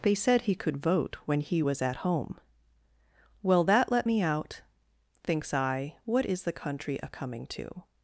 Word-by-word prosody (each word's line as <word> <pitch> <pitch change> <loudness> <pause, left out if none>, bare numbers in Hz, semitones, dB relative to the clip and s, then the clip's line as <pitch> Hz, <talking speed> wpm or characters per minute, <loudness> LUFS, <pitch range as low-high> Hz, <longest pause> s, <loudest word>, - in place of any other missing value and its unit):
They 205 -1 +4
said 240 +4 +4
he 200 -5 +1
could 155 -4 -2
vote 165 +4 0
when 145 -1 +1
he 165 +3 0
was 140 -3 +1
at 130 +6 -1
home. 170 -8 -1 1.0
Well, 185 -2 +5
that 215 +9 +5
let 240 -1 +3
me 225 -2 +3
out. 155 -3 -2 0.6
Thinks 155 -3 -2
I, 135 +2 -1
what 245 +3 +2
is 185 -1 -2
the 170 - -2
country 140 -2 -5
a - - -6
coming 125 -3 -9
to? 180 - -10
165 Hz, 180 wpm, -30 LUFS, 140-195 Hz, 1.0 s, Well